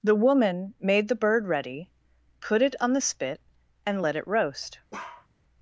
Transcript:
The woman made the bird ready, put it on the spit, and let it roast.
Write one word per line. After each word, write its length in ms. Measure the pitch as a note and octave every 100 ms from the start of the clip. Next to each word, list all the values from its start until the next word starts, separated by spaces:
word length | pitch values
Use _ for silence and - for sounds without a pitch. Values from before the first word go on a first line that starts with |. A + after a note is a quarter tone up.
The 120 | G#3
woman 580 | G#3+ A#3+ C#4 G#3 F3+ G3 -
made 300 | F#3+ G3+ G#3+
the 120 | A#3
bird 240 | G#3+ A3+
ready, 460 | G3+ D3 B2 C3+ F#3 _ _ _ _ _
put 240 | - G#3+
it 120 | C4+ C4
on 120 | B3
the 80 | C4+
spit, 380 | - - C3 - _ _ _ _
and 160 | - G3+
let 160 | D#3+
it 140 | D3 -
roast. 500 | G#3+ D#3 C3+ - - _ - - - _ _ _ _